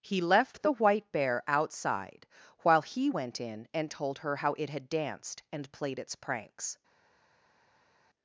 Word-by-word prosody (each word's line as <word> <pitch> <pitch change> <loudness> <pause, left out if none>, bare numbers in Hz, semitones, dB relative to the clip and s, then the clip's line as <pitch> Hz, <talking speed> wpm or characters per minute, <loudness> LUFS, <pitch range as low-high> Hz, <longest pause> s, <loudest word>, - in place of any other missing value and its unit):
He 195 -2 -1
left 195 +8 +4
the 305 - +5
white 210 -5 +4
bear 125 -3 +1
outside 150 +1 -1 0.4
while 160 -2 +8
he 260 - -1
went 130 - -3
in 115 -1 -8
and 155 -1 -2
told 140 -3 -4
her 145 -2 -2
how 145 0 +1
it 155 -1 -4
had 140 -3 -9
danced 155 -4 -4
and 145 -3 -8
played 140 -4 -5
its - - -7
pranks. - - -5
150 Hz, 155 wpm, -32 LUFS, 140-185 Hz, 0.4 s, while